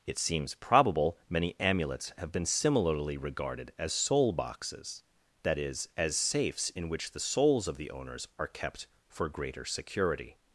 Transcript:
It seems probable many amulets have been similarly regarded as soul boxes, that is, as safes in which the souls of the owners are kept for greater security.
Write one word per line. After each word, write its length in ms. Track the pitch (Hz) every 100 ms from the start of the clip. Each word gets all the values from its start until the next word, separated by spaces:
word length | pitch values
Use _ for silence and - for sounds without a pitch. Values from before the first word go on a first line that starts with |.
| -
It 100 | 69
seems 380 | - 82 69
probable 600 | - - 123 131 78 76 - _
many 260 | 82 85 -
amulets 520 | 95 95 73 65 - -
have 140 | 82
been 140 | 90
similarly 720 | 87 - 151 135 82 76 73 71
regarded 540 | 71 69 67 64 64 -
as 160 | 82
soul 400 | - - 139 123
boxes, 720 | 78 62 - - - - - _ _ _ _
that 160 | 85 76
is, 300 | 71 67 - -
as 200 | 80 76
safes 540 | - 147 104 - -
in 180 | - 82
which 240 | 80 -
the 80 | -
souls 460 | - - 147 131 90
of 80 | 73
the 140 | 69
owners 380 | 65 65 62 - -
are 100 | 76
kept 380 | - 71 - - _ _
for 200 | - 82
greater 360 | 73 69 65
security. 720 | - - - 104 92 71 60 - _